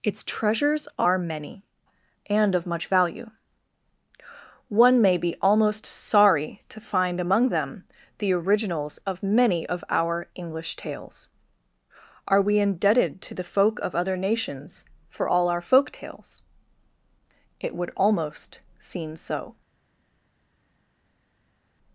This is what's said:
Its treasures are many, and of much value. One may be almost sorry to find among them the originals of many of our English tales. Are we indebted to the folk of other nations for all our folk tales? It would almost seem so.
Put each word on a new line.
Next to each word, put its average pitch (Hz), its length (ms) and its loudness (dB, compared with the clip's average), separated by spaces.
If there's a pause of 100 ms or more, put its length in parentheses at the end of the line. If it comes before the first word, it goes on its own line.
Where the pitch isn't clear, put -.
Its - 200 -2
treasures 294 640 0 (100)
are 180 220 2
many, 160 440 -8 (640)
and 208 300 2
of 170 100 0
much 170 220 -4
value. 185 420 0 (1400)
One 240 340 6
may 185 160 6
be 165 240 0
almost 214 440 2
sorry 175 840 2
to - 100 -12
find 180 400 -2
among 196 300 2
them 156 340 -4 (340)
the 196 160 0
originals 180 680 -2
of 185 240 -6
many 202 440 2
of 175 220 -4
our 170 440 -2
English 160 420 -8
tales. - 520 -10 (1000)
Are 196 140 4
we 208 180 2
indebted 196 640 0
to - 120 -12
the 180 80 -4
folk 214 360 0
of - 140 -6
other 180 240 -2
nations 185 680 -4 (240)
for - 200 -4
all 175 220 2
our 175 120 -2
folk 277 300 4
tales? - 520 -12 (1160)
It - 160 -4
would 170 220 -4
almost 180 640 0 (160)
seem 160 400 -8
so. - 380 -6 (2500)